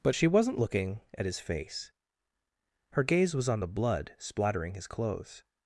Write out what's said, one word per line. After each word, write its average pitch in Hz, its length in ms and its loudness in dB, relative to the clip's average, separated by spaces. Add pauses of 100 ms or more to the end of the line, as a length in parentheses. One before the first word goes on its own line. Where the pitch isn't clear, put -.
But 135 120 2
she 165 140 4
wasn't 226 320 4
looking 101 420 0 (160)
at 101 100 -2
his 90 140 -4
face. - 500 -6 (1000)
Her 143 100 2
gaze 170 320 2
was 127 140 0
on 113 120 0
the 92 80 -2
blood 98 500 -2
splattering 98 560 -2
his 95 120 -10
clothes. - 560 -6 (240)